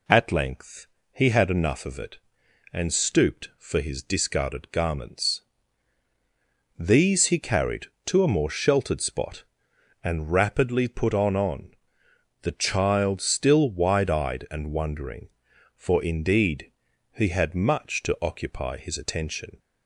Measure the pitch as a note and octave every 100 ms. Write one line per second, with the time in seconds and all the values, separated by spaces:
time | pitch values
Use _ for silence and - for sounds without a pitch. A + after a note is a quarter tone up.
0 | - A2 - D#2+ C2+ B1+ - - - _
1 | _ - C3 A2 F#2 F2+ D#2+ C#2 - C2
2 | G#1+ - _ _ _ _ _ F2+ E2+ -
3 | - E3 F#2+ - - _ - E2 D2+ C2+
4 | - F#2 - D#2 C#2 C#2 - E2+ E2 C#2+
5 | A#1 - - - _ _ _ _ _ _
6 | _ _ _ _ _ _ _ - E2+ B2
7 | F#3 G3 - E3+ - G2+ B1+ A#1 - _
8 | - F#3 F#2+ D#2+ D2+ - - C#3 - -
9 | - - - - _ _ _ _ _ _
10 | F2 E2 D#2 F2+ G#2 - B2+ B2 B2 -
11 | A2+ G2+ G#2 F#2+ G2 C#2 - _ _ _
12 | _ _ _ _ E2+ - - F#2+ G2 G2+
13 | G2 F#2+ - - C#3 D3+ C#3+ F2+ F2 G2+
14 | F#2 D#2 C2+ C2 - D2+ D2+ D2+ D#2 D2
15 | C2+ A1 - _ _ _ _ _ - F2
16 | F2 D#2+ D#2+ G#2+ G2 C#2+ - _ _ _
17 | _ - G#2+ F2+ D#2+ F2 G#2+ D3+ - -
18 | - - E2 - C#2+ - C2 C#2 - D2
19 | C2+ E2 D#2+ - - - _ _